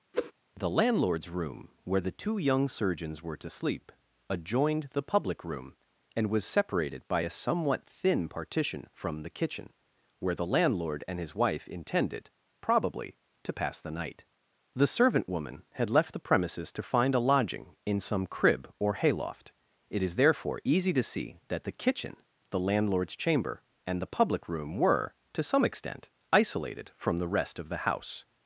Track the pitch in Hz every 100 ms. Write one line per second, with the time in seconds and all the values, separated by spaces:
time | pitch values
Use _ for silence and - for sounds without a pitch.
0 | _ - - _ _ - 92 101 226 208
1 | 101 82 85 87 78 57 - _ - 95
2 | 90 - 208 220 139 131 135 - 98 87
3 | 82 78 82 76 - - 160 85 - _
4 | _ _ _ 95 80 120 151 156 143 143
5 | - 202 123 82 85 71 65 - _ _
6 | _ - 107 107 101 202 - 92 73 65
7 | _ 90 85 - - 170 151 127 _ _
8 | 185 139 82 - 82 160 151 73 - _
9 | 87 78 78 - - - - _ _ _
10 | _ _ 92 87 87 135 170 95 82 76
11 | - 90 80 98 117 76 - 90 78 185
12 | 98 58 - _ _ _ - 233 90 -
13 | 55 _ _ _ - - 73 - 80 80
14 | 78 - _ _ _ _ _ 123 139 -
15 | 247 151 - 87 67 65 _ - 110 127
16 | 165 175 - 123 87 - 82 - - 123
17 | 131 131 120 139 110 - - _ - 101
18 | - 98 95 - 180 65 - _ 104 104
19 | 160 90 53 - - _ _ _ _ 101
20 | 92 90 147 - - 60 120 175 180 139
21 | 113 - 57 - _ 82 - - - -
22 | - - _ _ _ 95 92 104 104 92
23 | 90 - - 151 76 60 _ _ - 90
24 | 87 - 214 - - 80 73 104 180 80
25 | 53 _ _ - 156 277 240 - - -
26 | - _ _ 196 - 90 69 53 - _
27 | - 87 87 95 76 - 80 85 - -
28 | - - - _